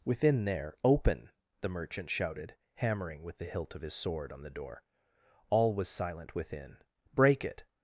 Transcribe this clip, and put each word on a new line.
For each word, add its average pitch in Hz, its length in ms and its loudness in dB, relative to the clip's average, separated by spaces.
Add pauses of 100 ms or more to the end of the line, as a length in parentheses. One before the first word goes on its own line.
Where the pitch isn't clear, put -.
"Within 127 420 2
there, 78 380 -4
open!" 92 460 4 (320)
the 98 80 -4
merchant 87 400 -6
shouted, 80 460 -6 (200)
hammering 92 460 -4
with 85 160 -10
the - 80 -8
hilt - 300 -6
of 78 80 -8
his 78 100 -6
sword 80 380 -4
on 69 100 -14
the 73 80 -12
door. 69 340 -12 (680)
All 113 240 4
was 98 140 0
silent 82 440 -6
within. 73 440 -6 (360)
"Break 135 300 6
it - 220 -8 (180)